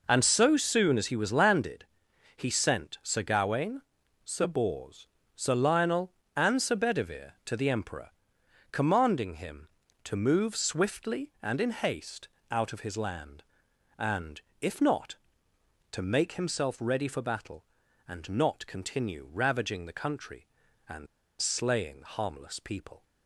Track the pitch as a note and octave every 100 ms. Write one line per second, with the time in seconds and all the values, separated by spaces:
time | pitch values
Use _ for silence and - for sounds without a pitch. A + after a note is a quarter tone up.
0 | - B2 - - B3 D4+ - A#3 F#3+ A#2+
1 | - A#2 G#2 B2+ G3+ F#3 A2 - - _
2 | _ _ _ - B2+ - - A2+ D2 -
3 | - A2 G2+ G#2+ G2 A2+ F#3 C4+ _ _
4 | _ _ - - F3+ D#3 G#2+ C#2 C2 -
5 | - _ _ - - B2 C#3 E3+ E3+ E3+
6 | F3+ _ _ - F3 B3+ - A3+ A#3 F#3
7 | F2+ C#2+ C#2+ _ - A2+ C#3 A#2+ - C#2+
8 | - _ _ _ _ _ _ - C#3+ G#3+
9 | B3+ D#3+ F#2+ E2 F2 D2 D2+ _ _ _
10 | - G2+ A2+ E3+ A3 - - D3+ G3+ -
11 | - B3 C#4+ _ - C3+ A#3+ A3 G3 F2
12 | - - - _ _ A#2 A2 A2 A2 G2
13 | G#2 F2 C#2+ D2+ _ _ _ _ _ -
14 | A2 G2+ D#2+ D2+ _ _ F#3+ - D4 -
15 | - - _ _ _ _ _ _ _ -
16 | F#2 B2 F3 - F3 - C3+ - A#2 C3
17 | C#3 - A#2+ A2+ - D2+ _ _ _ _
18 | - F2 D#2+ G2+ D3 - - F#2+ - C#3
19 | A2+ D#2 C2+ E2+ C3+ B2 G#2+ G2 E2+ -
20 | D3 D3 - C2 _ _ _ _ - D#2+
21 | D2 _ _ - - - B2 A#2+ D#2 C2+
22 | - - G#2 C#2+ C#2 - - G2 - -
23 | _ _